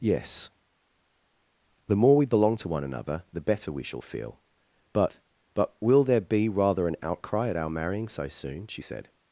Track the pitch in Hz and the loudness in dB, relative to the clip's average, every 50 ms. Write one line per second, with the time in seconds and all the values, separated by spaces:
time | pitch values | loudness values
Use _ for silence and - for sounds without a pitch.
0 | 113 107 87 60 - - - - - - _ _ _ _ _ _ _ _ _ _ | 2 0 0 0 -2 -8 -8 -8 -10 -10 _ _ _ _ _ _ _ _ _ _
1 | _ _ _ _ _ _ _ _ _ _ _ _ _ _ _ _ _ - 104 101 | _ _ _ _ _ _ _ _ _ _ _ _ _ _ _ _ _ 0 2 6
2 | 113 135 143 147 147 123 120 107 107 107 113 110 - 87 82 73 69 69 67 60 | 6 6 8 6 6 4 4 4 4 4 2 -2 -4 -4 -4 -4 -4 -4 -8 -8
3 | 52 - 73 85 - _ - 82 73 - 107 - - 82 73 69 62 - - 60 | -6 -6 -6 -6 -6 _ -10 -4 0 0 -2 0 -2 -8 -8 -8 -8 -8 -10 -12
4 | - - - 55 55 55 - _ _ _ _ _ _ _ _ _ _ _ _ 107 | -12 -10 -10 -10 -10 -10 -14 _ _ _ _ _ _ _ _ _ _ _ _ 0
5 | 95 - - _ _ _ _ _ _ _ _ 104 98 - _ _ 107 117 131 143 | 0 0 -2 _ _ _ _ _ _ _ _ -2 -2 -2 _ _ 2 4 6 6
6 | 135 127 123 113 92 - 110 104 107 113 98 101 98 101 92 92 90 85 80 - | 6 4 2 2 2 0 0 2 2 0 2 2 2 2 2 2 0 -2 -2 -4
7 | - 80 87 - - - - 107 120 117 87 85 80 80 80 80 80 87 98 104 | -4 -6 -6 -6 -6 -4 -4 -2 -2 -2 -2 -4 -4 -4 -4 -4 -4 -4 -4 -4
8 | 113 113 - - 71 71 - - - 69 69 82 104 - - - 71 - 57 53 | -6 -8 -8 -8 -8 -8 -8 -8 -8 -8 -10 -10 -12 -12 -12 -14 -12 -12 -12 -14
9 | - _ _ _ _ _ | -14 _ _ _ _ _